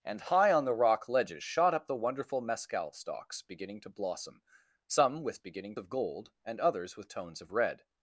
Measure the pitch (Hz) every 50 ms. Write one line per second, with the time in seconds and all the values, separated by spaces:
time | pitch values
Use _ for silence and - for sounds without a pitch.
0 | _ - 104 104 - - 175 185 202 208 180 156 139 131 120 113 120 113 113 -
1 | - - 120 131 113 - 85 73 - - - 160 170 180 160 156 - - 139 120
2 | 113 120 131 135 135 - 143 127 120 113 113 - - - - 95 82 73 - -
3 | - - 71 55 - _ - - - _ 92 82 95 95 104 107 - 110 101 -
4 | 98 92 85 - - - - _ _ _ _ - _ _ _ _ _ _ - -
5 | 143 127 139 160 156 117 - - _ 92 78 98 92 104 107 117 98 90 123 131
6 | 117 85 71 90 113 - _ _ _ 107 117 - 135 175 - 95 87 90 - -
7 | 101 _ - - 90 85 82 - 87 76 92 117 117 90 67 - _ _ _ _